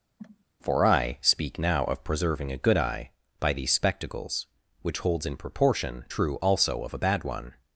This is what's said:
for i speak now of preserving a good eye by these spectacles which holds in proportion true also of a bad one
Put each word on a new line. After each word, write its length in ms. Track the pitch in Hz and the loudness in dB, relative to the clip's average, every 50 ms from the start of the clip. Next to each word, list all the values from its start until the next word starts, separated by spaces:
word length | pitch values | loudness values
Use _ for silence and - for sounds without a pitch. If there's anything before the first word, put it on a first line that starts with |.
| _ _ _ _ - - - _ _ _ _ _ | _ _ _ _ -20 -20 -20 _ _ _ _ _
for 240 | - - 67 69 92 | -4 0 2 4 6
i 320 | 110 95 71 60 60 62 - | 6 6 4 2 -2 -4 -2
speak 360 | - - - - 78 67 - | 0 0 0 0 -2 -4 -2
now 280 | - 82 87 85 73 64 | -2 0 2 2 2 2
of 180 | - 69 - - | 0 -2 -4 -2
preserving 480 | - 78 76 90 82 78 67 69 69 | -4 -2 0 2 0 0 -2 -2 -6
a 60 | 67 | -6
good 200 | 67 - 113 107 | 0 2 2 4
eye 320 | 85 67 58 57 53 58 - _ _ _ _ _ _ | 4 2 0 -2 -6 -10 -12 _ _ _ _ _ _
by 140 | 78 76 71 | 0 0 0
these 180 | 65 65 67 | 0 0 0
spectacles 760 | - - - 98 87 _ 73 69 - 57 50 - - - - _ _ _ _ _ _ _ | 0 2 2 0 0 _ -8 -8 -8 -8 -8 -6 -8 -8 -8 _ _ _ _ _ _ _
which 180 | - 85 78 - | -6 -4 -4 0
holds 260 | - 90 85 80 - | 0 0 0 0 -2
in 120 | 80 69 | -4 -6
proportion 680 | - - 73 - - 139 139 117 - - 65 60 62 64 - | -6 -8 -10 0 2 2 2 2 2 -2 -6 -6 -8 -12 -8
true 280 | - - 92 76 69 | -2 0 0 0 0
also 460 | - - 95 98 - - - 64 58 | 0 2 2 4 4 2 0 0 -4
of 120 | 58 64 - | -4 -6 -4
a 40 | 64 | -2
bad 260 | - 92 101 95 - | 0 0 0 0 -2
one 320 | 69 60 53 57 62 - _ _ _ _ | -4 -6 -6 -8 -12 -16 _ _ _ _